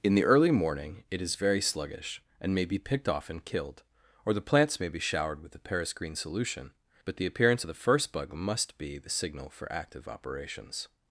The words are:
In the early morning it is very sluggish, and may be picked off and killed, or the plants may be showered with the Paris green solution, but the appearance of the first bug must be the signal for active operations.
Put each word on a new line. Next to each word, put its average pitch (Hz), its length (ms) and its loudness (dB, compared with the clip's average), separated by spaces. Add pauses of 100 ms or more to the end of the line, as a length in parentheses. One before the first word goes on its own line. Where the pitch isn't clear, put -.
In 101 120 6
the 95 100 6
early 151 240 8
morning 80 640 2
it 92 100 -4
is 85 140 -2
very 98 260 2
sluggish, - 600 -4 (160)
and 95 160 0
may 92 80 2
be 95 160 -2
picked - 300 -2
off 76 200 -2
and 82 140 -8
killed, 71 400 -6 (420)
or 107 80 2
the 104 80 0
plants 147 380 4
may 90 80 -2
be 80 120 -6
showered 78 440 -2
with 78 80 -16
the - 80 -18
Paris 87 320 -2
green 80 240 -8
solution, 80 560 -4 (320)
but - 140 -6
the 92 80 0
appearance 120 400 4
of 87 40 -6
the - 160 -10
first 143 300 4
bug 71 220 -6
must 98 420 -2
be 71 220 -8
the 69 100 -16
signal 73 400 -4
for - 240 -10
active 76 340 -8
operations. 67 800 -8 (220)